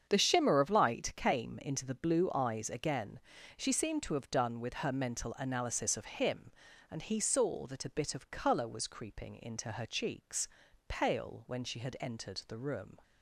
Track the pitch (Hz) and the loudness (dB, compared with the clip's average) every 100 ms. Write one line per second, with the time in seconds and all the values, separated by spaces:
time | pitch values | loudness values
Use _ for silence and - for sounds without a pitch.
0 | _ 202 - 349 285 143 139 208 131 117 | _ 4 8 6 8 6 6 6 6 4
1 | - - - 127 120 117 - 135 131 127 | -6 0 2 2 -2 -8 -4 -4 -4 -2
2 | 165 165 185 - 123 110 110 123 160 135 | 2 4 4 2 0 -2 -4 -4 -2 -2
3 | 104 - - - - - - - 320 311 | -4 -12 -18 -20 -20 -4 0 0 0 -2
4 | - 147 - 143 120 117 120 - 147 131 | 0 -2 2 2 2 -2 -6 -2 -2 0
5 | 127 117 117 110 131 127 120 - 107 - | 0 -2 -6 -4 -2 -2 -2 -2 0 -2
6 | - - 240 117 - - - - - 160 | -4 0 0 0 -10 -20 -20 -20 -12 -10
7 | - 220 - 190 202 - 127 131 - - | -4 -2 2 4 2 0 -8 -8 -4 -2
8 | 147 135 - - 277 202 117 113 - - | -2 -4 -10 0 2 2 0 -4 -8 -8
9 | 110 - 104 104 120 113 117 101 113 - | -10 -10 -10 -10 -8 -6 -6 -6 -4 -2
10 | 214 - _ - - - - - _ - | -4 -6 _ -6 -6 -8 -20 -20 _ 0
11 | 269 127 113 110 113 127 123 120 131 - | 2 2 -2 -10 -6 -6 -4 -6 -6 -6
12 | 139 113 - 95 - 113 139 113 98 - | -6 -6 -8 -10 -8 -6 -4 -4 -8 -18
13 | _ _ | _ _